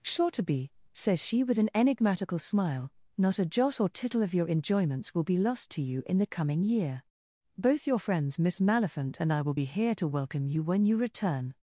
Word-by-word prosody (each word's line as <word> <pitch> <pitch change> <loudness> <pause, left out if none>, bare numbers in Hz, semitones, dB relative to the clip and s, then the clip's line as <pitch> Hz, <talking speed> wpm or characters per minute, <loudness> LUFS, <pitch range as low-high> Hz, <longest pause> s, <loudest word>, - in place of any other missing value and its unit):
"Sure 345 0 +1
to - - -2
be!" 140 -5 -3 0.2
says 185 -8 +3
she 235 +3 +2
with 245 -3 +1
an 215 0 +3
enigmatical 210 -7 +2
smile. 155 -8 -1 0.3
"Not 190 0 +3
a 195 - +1
jot 250 - +1
or 210 - +3
tittle 230 +5 -2
of 190 -3 -3
your 175 -2 +1
enjoyments 160 -4 0
will 170 - 0
be 180 +3 0
lost 235 +6 0
to 155 - -2
you 130 -1 -3
in 185 - +1
the 200 - +3
coming 160 -3 -2
year. 180 - -1 0.5
Both 270 +9 +2
your 255 -4 +2
friends 170 -8 -2
Miss 180 +3 +2
Maliphant 190 - +1
and 160 -1 +1
I 150 - 0
will 145 -1 -2
be 145 -1 -1
here 220 - 0
to 175 - -2
welcome 140 0 -3
you 155 +3 -1
when 180 +6 +2
you 220 +2 +3
return." 180 - -2
180 Hz, 215 wpm, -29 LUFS, 150-220 Hz, 0.5 s, says